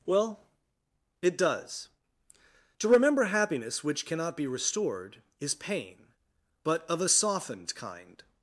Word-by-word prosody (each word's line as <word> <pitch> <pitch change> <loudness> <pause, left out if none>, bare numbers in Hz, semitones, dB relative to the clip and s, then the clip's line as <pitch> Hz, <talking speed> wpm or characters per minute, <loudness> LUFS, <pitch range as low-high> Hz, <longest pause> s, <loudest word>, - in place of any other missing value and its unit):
'Well; 210 +2 0 0.7
it 360 - +2
does. - - -1 0.9
To 215 - +1
remember 265 +3 +6
happiness 205 - -1
which 150 0 -3
cannot 165 0 -4
be 145 -2 -4
restored, 125 - -3 0.2
is 145 0 -1
pain, 170 - -8 0.6
but 160 +1 -1
of 170 +1 -1
a 185 - +1
softened 185 - +2
kind. - - -14
170 Hz, 120 wpm, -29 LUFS, 145-210 Hz, 0.9 s, remember